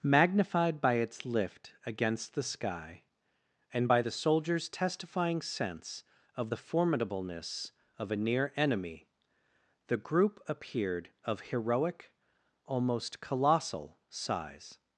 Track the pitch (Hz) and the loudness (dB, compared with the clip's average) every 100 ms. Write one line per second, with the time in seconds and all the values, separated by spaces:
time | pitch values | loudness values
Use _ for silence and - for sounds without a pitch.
0 | 143 143 175 202 185 175 170 156 135 120 | 6 6 8 4 4 2 2 4 4 4
1 | 113 - 131 117 92 - - - - 110 | 0 -4 -2 0 0 -4 -20 -12 -10 0
2 | 113 113 - - 131 - 107 87 82 85 | 0 0 -4 -6 -6 -4 -4 -6 -10 -16
3 | _ _ _ _ _ _ _ 127 120 120 | _ _ _ _ _ _ _ -2 4 4
4 | 117 - 156 156 156 170 - - 185 - | 4 -2 2 2 2 -2 -4 -4 -4 -4
5 | 175 185 170 165 - - 107 82 - - | -6 -2 0 -2 -4 -4 -6 -6 -12 -16
6 | _ _ _ - 113 113 - 165 175 143 | _ _ _ -8 -4 -6 -2 0 2 0
7 | 107 95 92 85 - - - _ _ - | -2 -4 -4 -8 -8 -10 -12 _ _ -8
8 | 104 104 110 123 143 - 147 107 90 80 | -4 0 0 0 -2 0 0 0 -4 -10
9 | _ _ _ _ _ _ _ _ - 113 | _ _ _ _ _ _ _ _ -4 -4
10 | - 160 208 208 - 147 - 123 95 87 | 0 2 2 0 -8 -8 -4 -2 0 -2
11 | 85 _ - 107 - 123 113 120 165 - | -6 _ -6 -6 -4 -4 0 0 0 -4
12 | - _ _ _ _ _ - 127 123 120 | -20 _ _ _ _ _ -4 0 2 0
13 | - - - 131 139 160 - 82 71 _ | -4 -12 -4 2 4 4 2 -8 -10 _
14 | _ - - 95 76 73 - - _ | _ -10 -4 -4 -4 -14 -20 -20 _